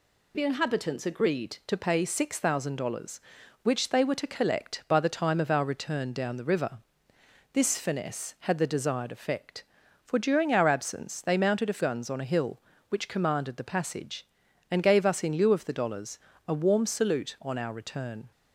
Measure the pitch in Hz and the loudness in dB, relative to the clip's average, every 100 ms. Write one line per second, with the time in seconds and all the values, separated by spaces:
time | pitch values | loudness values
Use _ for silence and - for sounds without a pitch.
0 | _ _ _ - 285 262 311 226 - 143 | _ _ _ -2 -2 0 0 0 -2 -4
1 | 180 160 214 139 110 - - 196 - 165 | -6 0 0 0 -6 -12 -6 -2 0 0
2 | 180 - 294 - 170 143 139 139 123 117 | 0 -2 -4 0 0 0 -2 -4 -2 -4
3 | - - - - - _ 220 254 - 254 | -8 -16 -18 -20 -20 _ 0 0 2 2
4 | 269 277 277 - 165 113 - - _ 156 | 2 0 -4 0 0 0 -4 -14 _ 2
5 | 160 - 160 160 151 151 139 139 - 147 | 2 0 0 2 2 2 2 -4 -4 -4
6 | 127 127 123 123 123 185 139 113 _ _ | -4 -4 -4 -4 0 0 0 -6 _ _
7 | _ _ _ _ _ 269 254 - - 139 | _ _ _ _ _ 0 2 0 -2 -4
8 | - - - - - 165 156 147 139 127 | -6 -10 -12 -8 -2 2 2 2 0 -2
9 | 117 117 - 139 - - _ _ _ _ | -6 -8 -4 -4 -6 -20 _ _ _ _
10 | _ 247 233 285 320 220 165 139 - - | _ -2 2 2 4 4 6 4 -2 -10
11 | - - - 185 190 208 214 202 147 120 | -10 -6 0 2 2 2 -2 -2 -2 -2
12 | 120 131 131 170 127 - _ _ _ 202 | -6 -6 0 0 0 -6 _ _ _ -6
13 | - 196 170 147 135 123 120 185 - - | -2 0 2 0 -2 -8 -4 -4 -4 -8
14 | 80 - _ _ _ _ _ 180 185 202 | -10 -14 _ _ _ _ _ 2 6 6
15 | 190 175 165 156 208 190 - 139 120 101 | 6 2 -2 2 4 4 0 -2 -2 -4
16 | 104 - _ _ - 156 175 208 226 - | -10 -16 _ _ -6 0 4 4 2 0
17 | 220 147 98 - 135 127 117 113 - 143 | 0 0 -2 -10 -6 -4 -4 -8 -8 -8
18 | 127 110 123 _ _ | -6 -10 -14 _ _